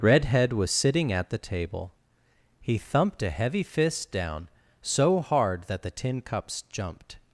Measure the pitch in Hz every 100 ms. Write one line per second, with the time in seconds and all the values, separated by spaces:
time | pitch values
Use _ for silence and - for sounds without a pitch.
0 | 107 147 139 127 123 113 92 - 135 151
1 | 147 92 90 113 - 92 85 87 90 _
2 | _ _ _ _ _ _ - 113 - 143
3 | 196 - 98 73 117 196 175 - 160 -
4 | - 98 85 78 87 _ _ _ - -
5 | 147 185 147 147 104 90 - 95 90 -
6 | 127 127 - 107 - - - - 92 80
7 | - - _